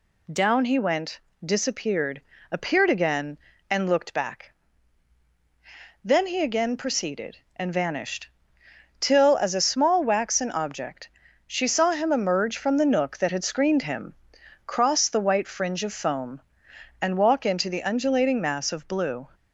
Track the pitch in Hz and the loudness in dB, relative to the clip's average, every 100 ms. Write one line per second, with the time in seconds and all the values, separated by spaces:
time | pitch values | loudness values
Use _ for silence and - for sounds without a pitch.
0 | _ _ - 160 202 240 247 269 190 160 | _ _ -8 0 2 2 2 2 2 -2
1 | 160 - _ _ 165 208 - 214 220 185 | -4 -12 _ _ -2 0 0 -4 -2 0
2 | 143 139 _ - - 175 - 349 392 208 | -2 -6 _ -20 -10 -8 0 2 4 4
3 | 165 147 147 147 _ _ _ 196 185 170 | 2 0 -4 -10 _ _ _ -2 2 2
4 | - 156 127 - - _ _ _ _ _ | 0 -6 -6 -10 -20 _ _ _ _ _
5 | _ _ _ _ _ _ - - - _ | _ _ _ _ _ _ -20 -20 -20 _
6 | 190 302 381 359 294 220 233 240 214 - | 2 2 4 0 0 0 0 -2 -4 -4
7 | 160 135 - - _ - 180 175 175 143 | -4 -8 -12 -14 _ -8 -2 0 -2 -4
8 | - - - _ _ _ - - _ _ | -8 -10 -12 _ _ _ -20 -20 _ _
9 | - 277 277 285 196 185 - 262 302 359 | 2 6 6 4 2 0 -2 2 4 4
10 | 254 208 226 - 247 - 156 139 127 - | 2 0 0 -2 -2 -4 -4 -6 -12 -12
11 | - _ _ _ _ - 254 320 339 311 | -20 _ _ _ _ -4 -2 2 2 2
12 | 320 277 190 185 220 - 277 277 294 202 | 0 0 2 2 0 -2 0 2 4 2
13 | 139 - 180 185 - - 294 294 151 123 | 0 -2 -2 -2 -4 0 2 2 0 -8
14 | 101 - _ - - - - - 247 302 | -8 -18 _ -20 -20 -18 -8 0 2 2
15 | - 220 196 196 196 - 180 180 208 - | 0 0 2 0 -2 -6 -4 -4 -6 -4
16 | 165 139 123 135 _ _ _ - - _ | -4 -4 -6 -14 _ _ _ -20 -20 _
17 | 185 185 208 269 214 180 190 180 196 240 | -4 2 4 4 0 -2 -2 -4 -2 -2
18 | 262 262 262 247 156 143 - 165 - 190 | 0 2 2 0 -2 -4 -6 -8 -6 -4
19 | 165 123 131 _ _ | -2 -4 -10 _ _